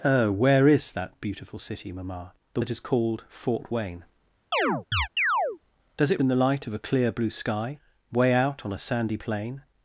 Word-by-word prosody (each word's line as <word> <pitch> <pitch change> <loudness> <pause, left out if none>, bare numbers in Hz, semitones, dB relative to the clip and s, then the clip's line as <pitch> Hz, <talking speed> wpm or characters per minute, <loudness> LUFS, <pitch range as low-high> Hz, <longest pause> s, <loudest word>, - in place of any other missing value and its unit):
Oh, 130 -6 +4
where 135 +7 +6
is 145 -3 +5
that - - -8
beautiful - - -8
city, - - -9
mamma, 90 0 -10 0.2
The 120 - 0
that 120 +1 -1
is 120 - -3
called 115 -3 -1
Fort 115 -2 -4
Wayne? 95 -7 -4 1.9
Does 150 -2 +2
it - - +2
in 135 - +4
the 130 - +3
light 135 +3 +2
of 115 - -6
a 105 - -6
clear 125 -1 +1
blue 115 -2 -2
sky, 115 +6 -4 0.3
'Way 125 +1 +4
out 135 0 +1
on 100 - -4
a 100 - -6
sandy 115 -4 -1
plain? 110 +4 -6
120 Hz, 175 wpm, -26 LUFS, 105-135 Hz, 1.9 s, where